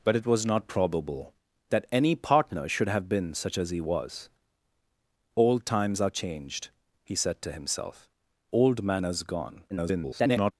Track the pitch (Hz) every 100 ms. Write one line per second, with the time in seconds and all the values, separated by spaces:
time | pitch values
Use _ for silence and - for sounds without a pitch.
0 | - 113 113 117 110 107 - 104 92 82
1 | 76 69 - _ _ _ _ 107 - 127
2 | 151 165 - 151 - 87 71 - 98 104
3 | 92 101 87 78 95 - 87 87 80 82
4 | 62 - - _ _ _ _ _ _ _
5 | _ _ _ - 117 123 - 110 104 98
6 | 98 - 92 78 69 - - _ _ _
7 | - 95 90 85 85 78 71 - - -
8 | _ _ _ _ _ 117 131 117 98 95
9 | 90 87 87 87 65 - _ 92 85 92
10 | 71 - 123 117 101